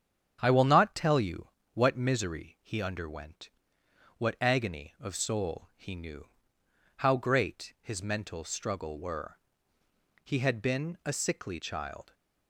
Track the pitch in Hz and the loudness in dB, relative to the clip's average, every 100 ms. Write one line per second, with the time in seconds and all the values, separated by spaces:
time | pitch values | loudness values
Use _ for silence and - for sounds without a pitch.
0 | _ _ _ _ 120 127 135 151 214 - | _ _ _ _ 4 6 8 8 6 2
1 | 160 147 95 82 - _ _ - 127 127 | 4 4 2 -4 -12 _ _ 2 2 4
2 | 123 127 95 82 82 _ _ 110 95 87 | 0 0 -2 -6 -12 _ _ -4 -4 -6
3 | 80 76 76 - - _ _ _ _ _ | -8 -10 -14 -18 -20 _ _ _ _ _
4 | _ _ 113 - 123 131 110 78 71 _ | _ _ -2 2 2 2 0 -6 -14 _
5 | 98 - - 110 90 - - _ - 90 | -10 -6 -2 0 -2 -4 -12 _ -10 -10
6 | 82 71 - _ _ _ _ _ _ - | -10 -12 -16 _ _ _ _ _ _ 0
7 | 135 131 123 131 90 - - _ - 101 | 2 2 4 2 2 -4 -18 _ -10 -6
8 | 101 104 - 85 78 - 110 98 78 76 | -2 -4 -4 -10 -8 -6 -4 -4 -6 -6
9 | 90 78 - - _ _ _ _ _ _ | -6 -6 -8 -14 _ _ _ _ _ _
10 | _ _ - 143 135 113 127 131 156 175 | _ _ -4 0 0 0 -2 -2 -4 -6
11 | - - - - - 85 - 80 71 - | -6 -2 -2 -4 -6 -8 -6 -6 -6 -10
12 | - _ _ _ | -16 _ _ _